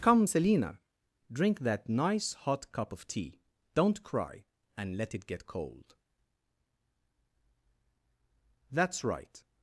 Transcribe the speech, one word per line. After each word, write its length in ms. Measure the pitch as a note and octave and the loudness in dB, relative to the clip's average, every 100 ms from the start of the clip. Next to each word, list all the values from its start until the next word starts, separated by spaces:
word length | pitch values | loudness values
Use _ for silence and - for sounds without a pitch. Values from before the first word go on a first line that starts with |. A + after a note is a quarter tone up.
Come, 240 | A#3 A#3 | 8 6
Selina! 560 | G#3 E3 F#3 G3 F2 - _ _ _ _ _ | 6 4 4 4 2 -8 _ _ _ _ _
drink 300 | A#2+ G3+ G3+ | 0 0 2
that 300 | B2 G#2 - | 0 -2 0
nice 420 | A2+ E3 G#3 - | 0 2 0 -4
hot 400 | - - C3+ - | -6 -4 -4 -4
cup 220 | - G#2+ | -8 -8
of 120 | F#2+ | -10
tea 360 | - - D#2 - _ _ _ | -8 -8 -8 -12 _ _ _
don't 260 | - G3+ G#3 | 2 2 0
cry 440 | - B2 D2+ - _ _ _ - | -4 -4 -4 -10 _ _ _ -10
and 180 | G2+ | -6
let 180 | F#2 A2 | -6 -6
it 140 | G#2 - | -8 -8
get 180 | F2 | -10
cold. 500 | - F#2 C#2+ A#1 - _ _ _ _ _ _ _ _ _ _ _ _ _ _ _ _ _ _ _ _ _ _ _ _ _ _ _ _ | -8 -10 -10 -12 -20 _ _ _ _ _ _ _ _ _ _ _ _ _ _ _ _ _ _ _ _ _ _ _ _ _ _ _ _
That's 320 | C3+ F#3 - | -2 -2 -2
right. 400 | A#2+ D2+ - - _ _ | -4 -6 -10 -20 _ _